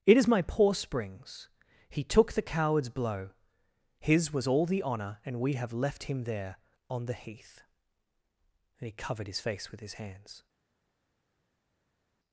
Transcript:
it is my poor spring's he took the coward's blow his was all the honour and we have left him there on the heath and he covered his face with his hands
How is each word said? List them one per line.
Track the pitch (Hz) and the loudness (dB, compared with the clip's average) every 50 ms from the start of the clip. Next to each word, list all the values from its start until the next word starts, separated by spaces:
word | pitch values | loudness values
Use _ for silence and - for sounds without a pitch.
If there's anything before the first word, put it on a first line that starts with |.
| _ | _
it | - 220 | 8 8
is | 269 220 | 8 8
my | 220 233 196 | 6 4 2
poor | 160 - - - 208 196 196 | 2 -2 4 4 4 4 4
spring's | - - - - 127 107 95 95 95 - - - - - _ _ _ _ _ _ _ _ _ | 0 -6 -4 -4 -4 -4 -6 -12 -16 -18 -18 -18 -18 -18 _ _ _ _ _ _ _ _ _
he | - 147 131 | -6 -6 -4
took | - - 214 220 - - | 4 6 6 6 6 2
the | 220 | -4
coward's | 214 - - 165 156 151 156 156 131 120 | -4 -2 -2 0 0 2 2 0 0 -2
blow | - 131 120 113 104 95 95 98 - _ _ _ _ _ _ _ _ _ _ _ _ _ | -4 -4 -2 -2 -4 -4 -8 -12 -16 _ _ _ _ _ _ _ _ _ _ _ _ _
his | - 156 156 165 165 147 151 | 2 4 4 4 4 0 -4
was | 139 120 | -2 0
all | 131 127 147 175 | 2 2 2 2
the | 160 196 196 | 2 0 -2
honour | - 135 123 107 104 98 104 - _ | -2 -2 -4 -4 -4 -8 -10 -10 _
and | 135 123 117 | -8 -4 -2
we | 123 143 143 | -2 -2 -2
have | 123 123 117 117 | -2 -4 -6 -4
left | 120 127 143 - - - | -2 -2 -4 -4 -6 -8
him | - 139 131 120 | -6 -6 -4 -4
there | 117 110 101 98 95 101 _ _ _ _ _ _ _ | -6 -6 -6 -6 -10 -12 _ _ _ _ _ _ _
on | 131 120 120 | -8 -6 -6
the | 120 120 | -6 -8
heath | - - 113 107 113 - - - - - _ _ _ _ _ _ _ _ _ _ _ _ _ _ _ _ _ _ _ _ _ _ _ | -8 -10 -14 -16 -16 -18 -20 -20 -20 -20 _ _ _ _ _ _ _ _ _ _ _ _ _ _ _ _ _ _ _ _ _ _ _
and | 127 | -14
he | 113 | -12
covered | 104 - - - 127 107 104 | -12 -10 -6 -6 -6 -6 -6
his | - 92 | -6 -8
face | - - 117 104 98 - - | -4 -4 -4 -4 -4 -8 -14
with | - 101 | -14 -14
his | 107 104 - | -14 -14 -12
hands | - 110 101 92 98 101 - - - _ _ _ _ _ _ _ _ _ _ _ _ _ _ _ _ _ _ _ _ _ _ _ _ _ _ _ _ _ _ _ _ _ _ _ _ _ _ | -12 -12 -12 -12 -16 -18 -20 -20 -20 _ _ _ _ _ _ _ _ _ _ _ _ _ _ _ _ _ _ _ _ _ _ _ _ _ _ _ _ _ _ _ _ _ _ _ _ _ _